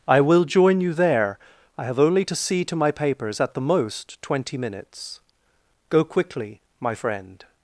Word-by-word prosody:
I 130 - +6
will 170 +5 +5
join 185 +4 +4
you 175 -1 -1
there; 115 - +2 0.4
I - - -7
have 130 +2 -5
only 180 +7 +4
to 180 - -5
see 180 +2 -1
to 175 - -6
my 150 -2 +2
papers 130 -9 -4
at - - -1
the 135 - -6
most, 135 - -2
twenty 140 -1 -5
minutes. 115 -6 -10 0.7
Go 155 0 +4
quickly, 130 - -5 0.2
my 120 -3 -3
friend!" 95 -2 -7
145 Hz, 175 wpm, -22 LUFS, 115-175 Hz, 0.7 s, I